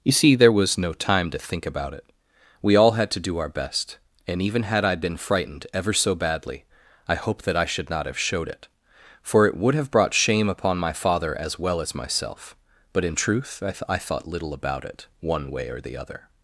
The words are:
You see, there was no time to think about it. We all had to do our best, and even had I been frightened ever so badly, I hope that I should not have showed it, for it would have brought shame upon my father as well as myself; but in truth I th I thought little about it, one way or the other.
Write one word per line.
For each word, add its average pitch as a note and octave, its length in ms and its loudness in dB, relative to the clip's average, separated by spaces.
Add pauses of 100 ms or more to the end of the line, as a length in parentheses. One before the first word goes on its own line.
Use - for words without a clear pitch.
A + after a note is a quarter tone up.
You - 80 4
see, C#3 240 6
there A#2+ 160 10
was G2+ 260 2
no F2 160 -2
time F#2 380 0
to - 60 -6
think - 280 -6
about C#2+ 280 -6
it. - 180 -18 (500)
We G2+ 140 6
all A2 160 8
had A2 200 -2
to - 80 -4
do F2 180 -4
our D#2 120 -4
best, - 500 -6 (280)
and F2+ 140 -2
even G#2+ 220 0
had G#2 200 0
I F#2 120 2
been E2 220 -4
frightened E2 560 -4
ever F#2 200 -2
so G2 220 2
badly, D#2+ 500 -4 (420)
I E2+ 80 2
hope - 280 -4
that F2 120 -2
I E2+ 100 2
should E2 240 -6
not D#2 180 -4
have C#2 100 -8
showed - 320 -4
it, - 200 -14 (540)
for G#2+ 240 6
it - 120 0
would A#2+ 160 2
have D3 180 -2
brought G#2 220 4
shame G#2+ 340 2
upon F#2 300 0
my E2 160 -2
father E2+ 440 0
as D#2+ 220 -8
well F2 220 -2
as - 120 -8
myself; - 640 -8 (380)
but F#2 100 0
in E2+ 100 -2
truth - 480 -2
I F#2+ 100 -4
th - 180 -10
I F#2 80 -2
thought - 300 -6
little D#2+ 260 -6
about C#2 320 -6
it, - 220 -16 (120)
one D#2 320 -4
way B1+ 160 -6
or B1 140 -10
the B1+ 160 -10
other. - 320 -14 (140)